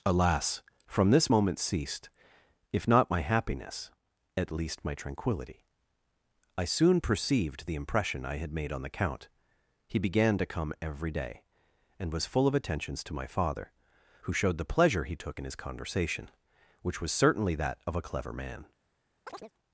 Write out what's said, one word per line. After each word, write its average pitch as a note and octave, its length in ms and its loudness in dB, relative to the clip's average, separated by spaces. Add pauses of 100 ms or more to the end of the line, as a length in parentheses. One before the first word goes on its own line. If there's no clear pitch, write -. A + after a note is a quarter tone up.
Alas! F2 600 2 (240)
from G2+ 240 4
this D#3 180 6
moment G#2 320 4
ceased, - 500 -4 (640)
if - 160 0
not A#2+ 220 8
my F2 100 0
happiness, D#2 720 -2 (460)
at F2+ 140 -2
least D#2+ 340 -4
my D2 100 -2
tranquillity. - 720 -6 (920)
I F#2 60 -2
soon E3+ 380 4
perceived G2+ 640 0
the E2+ 100 -4
impression C#2+ 500 -2
I C#2+ 120 -4
had D2+ 160 -6
made D2+ 180 -2
on C2+ 100 -4
the C2+ 80 -8
count; - 380 -4 (600)
he - 120 -2
began G2+ 380 4
to F2+ 80 2
come D#2 360 -4
every D#2+ 300 -4
day, C#2 320 -6 (560)
and E2 140 -4
was D#2+ 180 -4
full C3+ 160 4
of C#3 80 2
attentions D2 500 -4
to - 80 -8
my C2 140 -6
father, D2+ 460 -2 (500)
who F#2 120 -4
showed F2+ 240 2
the D#2+ 120 -6
pleasure B2+ 340 4
he D2+ 120 -6
took - 240 -10
in - 60 -8
his C2 100 -8
conversation, - 760 -4 (540)
which - 180 -4
was E2 120 -4
certainly G#2+ 420 2
that D2 320 -2
of E2+ 80 -4
a E2+ 80 -2
clever B1 300 -6
man. C2+ 340 -10 (1080)